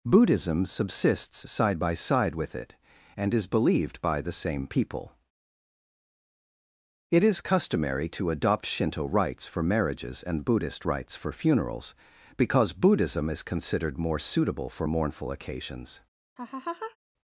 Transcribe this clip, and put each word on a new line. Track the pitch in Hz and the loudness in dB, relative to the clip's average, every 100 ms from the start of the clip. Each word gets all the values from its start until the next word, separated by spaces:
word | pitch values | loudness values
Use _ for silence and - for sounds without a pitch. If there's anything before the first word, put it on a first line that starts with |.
Buddhism | 120 180 220 101 87 80 | 8 8 8 4 2 0
subsists | 92 - 101 - 160 98 - - - | 0 -2 -4 2 2 2 -4 -12 -8
side | - 110 87 | 0 0 2
by | 85 | 0
side | 85 - 135 98 | -2 0 0 0
with | 80 76 | -2 -6
it, | 58 58 - _ - - - | -6 -12 -18 _ -20 -18 -4
and | 101 | 0
is | 113 92 | 0 0
believed | 113 135 156 76 - | 2 2 2 0 -2
by | 82 76 | -2 -2
the | 69 | -4
same | - 90 71 67 | -4 -4 -4 -2
people. | 135 110 - - _ _ _ _ _ _ _ _ _ _ _ _ _ _ _ _ _ _ _ _ | -2 -2 -6 -10 _ _ _ _ _ _ _ _ _ _ _ _ _ _ _ _ _ _ _ _
It | 170 | 4
is | 220 185 | 4 2
customary | - 185 - 92 71 67 82 | 0 0 2 0 0 0 -4
to | - 87 | -2 -2
adopt | 78 104 107 | 2 2 2
Shinto | - - 82 80 | -2 -2 -2 -2
rites | 71 101 82 64 | 0 2 0 -4
for | - 92 | -8 -2
marriages | 82 107 85 69 64 64 | 2 2 0 -2 -8 -10
and | - 80 | -4 -2
Buddhist | 71 110 76 - | 2 2 0 -4
rites | 87 71 64 | -4 -4 -6
for | - 78 | -8 -8
funerals, | - 156 131 64 57 - - - _ - - | 0 2 2 0 -6 -10 -14 -20 _ -20 -2
because | 117 135 104 | 2 4 2
Buddhism | - 185 190 82 82 78 | 4 4 4 2 0 -2
is | 76 | -4
considered | - 85 - 85 78 71 | -4 -4 -2 -2 -2 -2
more | 82 78 | -2 -2
suitable | - 165 131 73 64 | -2 0 0 -2 -8
for | - | -4
mournful | 76 80 78 - 65 | -2 0 -2 -4 -8
occasions. | 69 - 65 - 64 64 - _ _ _ - 240 269 339 339 453 _ _ _ _ | -8 -8 -10 -10 -12 -12 -16 _ _ _ -18 -14 -12 -10 -10 -12 _ _ _ _